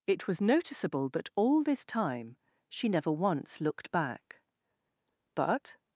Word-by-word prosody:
It 390 -2 +1
was 190 -3 -1
noticeable 230 - +2
that 165 +4 -4
all 270 +10 +5
this 290 -3 0
time 125 - -3 0.3
she 235 - -1
never 165 -4 +2
once 165 -2 -1
looked 155 -1 -3
back. - - -3 1.0
But - - 0
195 Hz, 130 wpm, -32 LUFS, -, 1.0 s, all